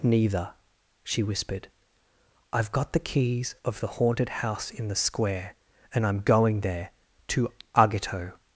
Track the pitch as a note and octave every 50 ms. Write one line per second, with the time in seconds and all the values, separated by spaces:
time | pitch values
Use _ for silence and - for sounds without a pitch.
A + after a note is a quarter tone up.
0 | - B2 A2+ A2+ A2+ G#2 G2+ F2+ E2+ - - _ _ _ _ _ _ _ _ _
1 | _ - - A#2+ G#2+ G#2 G2+ - - - F#2+ G2 - - _ _ _ _ _ _
2 | _ _ _ _ _ _ _ _ _ _ - A#2+ A2 - - C#3 C#3 - - E3
3 | - - - C#3+ B2+ A#2+ B2 A#2+ B2+ - - _ - A#2+ G#2+ - - - - -
4 | B2 A#2 A#2 - B2+ A#2 - - - A2+ G#2+ - - - - - A2 G#2 G2 -
5 | - - - - A2+ G2+ G2 F#2 F#2 F#2 - _ _ _ _ _ _ _ - A#2+
6 | A2 G#2 G2+ G2+ G2+ - A2 A2 A2+ A2+ G#2+ G#2 G2+ F#2+ F2+ E2+ F2 - _ _
7 | _ _ _ _ _ - - C3+ A#2+ - - _ - _ - A#2 A2 G#2+ G#2+ G2+
8 | - - - F#2 F2 F#2 - - _ _ _